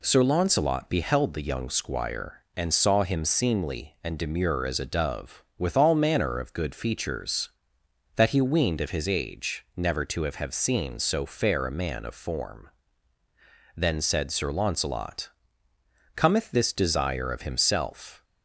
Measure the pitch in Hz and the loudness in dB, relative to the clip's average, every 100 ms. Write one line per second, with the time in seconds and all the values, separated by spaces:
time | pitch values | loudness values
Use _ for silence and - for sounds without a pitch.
0 | - 131 127 156 190 - 71 65 - 90 | 4 4 6 4 4 2 2 -2 0 -2
1 | 76 143 143 76 73 65 64 - - 64 | 2 2 2 -2 -4 -4 -2 -4 -4 -4
2 | 58 57 50 - _ - 85 78 104 101 | -4 -6 -10 -14 _ -4 -2 2 4 4
3 | 87 85 78 - 123 107 78 62 71 _ | 4 0 0 0 2 2 0 -4 -10 _
4 | 82 78 78 82 90 69 65 65 67 85 | -6 -4 -2 0 0 0 -2 -4 -2 0
5 | 78 55 50 - _ _ 87 131 156 156 | 0 -2 -10 -20 _ _ 0 4 4 4
6 | 151 151 71 60 62 - 76 - - - | 2 2 0 -2 -4 -4 -4 -2 -4 -2
7 | - 60 50 - - _ _ _ _ _ | -4 -6 -4 -6 -6 _ _ _ _ _
8 | _ - 113 139 131 160 113 78 76 - | _ 2 4 4 4 4 2 0 -2 -2
9 | 85 92 60 - - - _ - 87 76 | 0 -2 -4 -8 -8 -8 _ -2 0 0
10 | 71 - 76 - 71 - - 127 69 58 | -2 -2 -4 -4 -6 -4 0 0 -2 -4
11 | - 76 69 - 110 78 65 76 87 58 | -2 -2 -4 0 0 2 -2 -2 -4 -4
12 | 55 - - 80 50 53 52 _ _ _ | -10 -10 -6 -6 -6 -12 -20 _ _ _
13 | _ _ _ _ - - _ 82 85 78 | _ _ _ _ -20 -20 _ 0 0 2
14 | - 80 67 - 71 78 104 85 76 58 | 0 0 -2 -2 -2 0 0 0 -2 -4
15 | 50 - - _ _ _ _ _ _ _ | -6 -10 -14 _ _ _ _ _ _ _
16 | _ - 160 214 - 123 113 - 90 73 | _ 2 4 4 2 0 0 2 2 2
17 | 67 65 64 62 73 65 - 95 57 - | 0 -2 -4 -4 -4 0 2 2 -2 -8
18 | - - _ _ | -20 -20 _ _